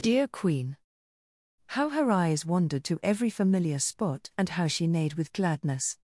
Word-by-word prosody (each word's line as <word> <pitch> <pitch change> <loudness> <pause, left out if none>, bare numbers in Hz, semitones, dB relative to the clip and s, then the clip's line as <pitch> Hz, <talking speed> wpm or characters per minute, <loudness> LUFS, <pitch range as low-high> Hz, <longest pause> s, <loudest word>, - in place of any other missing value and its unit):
Dear 250 +4 +4
Queen, 140 - -2 0.9
how 285 +2 0
her 300 -3 +1
eyes 170 -6 +3
wandered 165 -5 0
to 170 -3 -1
every 210 +4 +2
familiar 190 -7 +2
spot 140 - -2
and 195 -2 0
how 175 0 -1
she 165 +2 +1
neighed 160 -3 +1
with 160 -1 -4
gladness! 155 -8 -1
175 Hz, 155 wpm, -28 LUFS, 155-205 Hz, 0.9 s, Dear